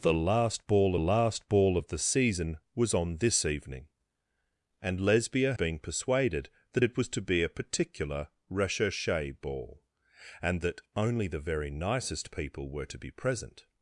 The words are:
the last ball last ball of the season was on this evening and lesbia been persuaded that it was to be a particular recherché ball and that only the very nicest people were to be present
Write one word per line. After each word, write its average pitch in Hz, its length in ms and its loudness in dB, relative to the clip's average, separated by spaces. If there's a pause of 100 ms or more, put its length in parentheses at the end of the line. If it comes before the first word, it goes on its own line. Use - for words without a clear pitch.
the 82 140 2
last 101 500 0
ball 98 300 4
last 104 500 2
ball 98 300 6
of 80 100 0
the 80 120 -8
season 87 600 2 (160)
was 117 180 2
on 85 240 2
this 113 280 2
evening 71 420 -4 (920)
and 95 180 -2
lesbia 120 580 2
been 82 220 -2
persuaded 101 720 -2 (220)
that 123 120 4
it 120 140 2
was 123 140 -2
to - 120 -4
be 90 220 2
a 82 60 0
particular - 800 -6 (200)
recherché 92 920 -2
ball 67 420 -8 (580)
and 87 200 0
that 87 180 -4 (160)
only 110 320 0
the 80 140 -6
very 76 280 -2
nicest 85 600 -4
people 71 380 -8
were 69 160 -6
to - 120 -16
be 62 140 -14
present - 540 -8 (160)